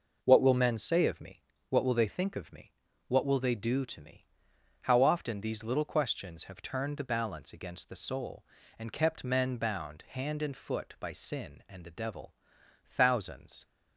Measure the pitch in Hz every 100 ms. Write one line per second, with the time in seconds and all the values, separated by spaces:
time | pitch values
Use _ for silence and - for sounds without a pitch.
0 | _ _ - 123 131 127 123 113 - 170
1 | 139 87 85 - _ _ _ 127 127 120
2 | 110 - 190 101 85 80 - _ _ _
3 | _ 127 139 135 127 117 117 131 131 -
4 | 71 - _ _ _ _ _ _ - 123
5 | 139 170 - 104 110 107 107 135 151 156
6 | 131 - 92 82 - 95 - 131 139 143
7 | 131 117 113 80 - 82 92 87 - 95
8 | - 135 110 92 _ - - - 117 -
9 | 160 - 127 131 127 120 113 95 76 78
10 | - 127 143 151 147 139 - 120 - -
11 | 87 - - 143 85 71 - 95 85 85
12 | 113 80 - _ _ _ - _ _ -
13 | 127 123 92 65 - - - _ _